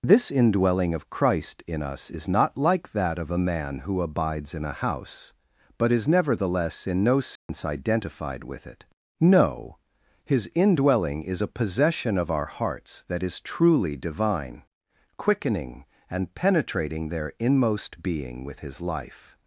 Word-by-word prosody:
This 220 Hz, +7 st, +6 dB
indwelling 95 Hz, -8 st, +3 dB
of 80 Hz, -, -9 dB
Christ -, -, 0 dB
in 80 Hz, -3 st, -4 dB
us 70 Hz, -1 st, -7 dB
is -, -, -9 dB
not -, -, +3 dB
like 165 Hz, +5 st, +2 dB
that 90 Hz, -5 st, 0 dB
of 80 Hz, -2 st, -6 dB
a 85 Hz, -, -2 dB
man 80 Hz, -6 st, -2 dB
who 95 Hz, -2 st, -2 dB
abides 75 Hz, -2 st, -3 dB
in 75 Hz, -1 st, -5 dB
a 75 Hz, -, -4 dB
house, -, -, -6 dB, 0.4 s
but 120 Hz, +1 st, +3 dB
is 120 Hz, +2 st, +2 dB
nevertheless 95 Hz, -, +1 dB
in 95 Hz, +2 st, +1 dB
no 130 Hz, +4 st, +5 dB
sense 125 Hz, -, -7 dB
identified 75 Hz, -, -3 dB
with -, -, -11 dB
it. -, -, -17 dB, 0.3 s
No: 180 Hz, +3 st, +5 dB, 0.5 s
His 130 Hz, -6 st, 0 dB
indwelling 135 Hz, -, +4 dB
is 95 Hz, +2 st, -3 dB
a 105 Hz, -, 0 dB
possession 120 Hz, -, +1 dB
of 85 Hz, -2 st, -1 dB
our 75 Hz, -3 st, -1 dB
hearts -, -, -6 dB
that 90 Hz, +1 st, -3 dB
is 90 Hz, -, -4 dB
truly 155 Hz, -, +3 dB
divine, 80 Hz, -, -3 dB, 0.5 s
quickening 90 Hz, -, -1 dB, 0.2 s
and 90 Hz, 0 st, -4 dB
penetrating 80 Hz, -, 0 dB
their 75 Hz, -3 st, -4 dB
inmost 120 Hz, -4 st, +1 dB
being 65 Hz, -8 st, -5 dB
with 70 Hz, 0 st, -11 dB
His -, -, -10 dB
life. -, -, -7 dB
90 Hz, 150 wpm, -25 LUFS, 80-120 Hz, 0.5 s, This